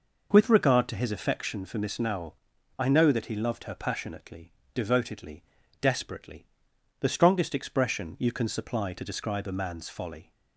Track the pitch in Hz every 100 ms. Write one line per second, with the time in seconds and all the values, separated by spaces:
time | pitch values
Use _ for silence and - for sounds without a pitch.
0 | _ _ _ 202 - 220 143 123 120 98
1 | 117 104 - - - 101 92 110 101 -
2 | 113 98 80 _ _ _ _ - 127 143
3 | 160 117 - 107 117 113 - - - -
4 | 104 82 - 85 85 _ _ - 104 123
5 | 120 107 80 76 _ _ _ _ 135 123
6 | - 87 - 82 _ _ _ _ _ _
7 | 135 - 175 185 151 135 - - 123 -
8 | 82 90 123 - 113 - - 113 98 -
9 | 101 - 113 101 98 95 92 87 - -
10 | 87 78 - _ _